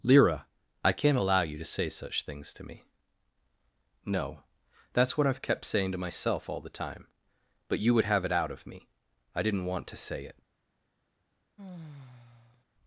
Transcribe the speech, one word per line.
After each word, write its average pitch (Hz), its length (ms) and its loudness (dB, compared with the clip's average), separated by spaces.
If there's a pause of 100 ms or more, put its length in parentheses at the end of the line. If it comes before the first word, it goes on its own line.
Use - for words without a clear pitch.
"Lyra, 117 440 6 (360)
I 95 100 6
can't 147 240 2
allow 95 240 4
you 76 180 -4
to 80 60 -6
say - 220 0
such - 360 -4
things 73 320 -10
to - 80 -12
me." - 220 -14 (1160)
"No; 76 380 -2 (520)
that's 127 220 2
what 143 120 2
I've 131 160 -2
kept - 200 -2
saying 95 280 0
to 90 160 -4
myself 90 440 -2
all 78 120 -6
the 80 80 -12
time. 78 400 -8 (580)
But 87 120 -2
you 117 160 4
would 110 100 4
have 98 220 2
it 85 60 -2
out 82 200 0
of - 140 -12
me. - 240 -16 (440)
I 92 80 -2
didn't 98 240 0
want 90 220 -4
to - 80 -12
say 71 300 -6
it." 69 100 -14 (2500)